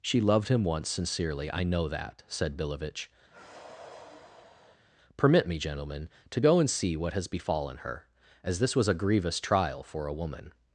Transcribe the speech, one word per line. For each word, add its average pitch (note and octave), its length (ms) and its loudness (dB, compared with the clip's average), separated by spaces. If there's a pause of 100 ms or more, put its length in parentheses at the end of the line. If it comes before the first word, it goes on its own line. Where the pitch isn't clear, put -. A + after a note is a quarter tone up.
"She - 180 2
loved G#2 280 4
him A#2+ 160 4
once D#2+ 260 0
sincerely, D#2 600 -4
I F2+ 120 -2
know F2 240 2
that," D2+ 400 -8
said D2 300 -4
Billevich. D2+ 520 -6 (2000)
"Permit C#3+ 300 6
me, E2+ 120 -4
gentlemen, D2 500 -6 (220)
to A#2+ 100 0
go D3+ 200 6
and D3+ 100 4
see E2 280 0
what E2 160 -2
has F2+ 140 -4
befallen D2 500 -4
her, - 300 -10 (360)
as F2+ 160 -2
this B2+ 160 0
was G#2+ 140 4
a G2 40 2
grievous F#2 460 2
trial D2+ 440 0
for D2+ 240 -8
a D2 60 -4
woman." D#2 400 -8 (220)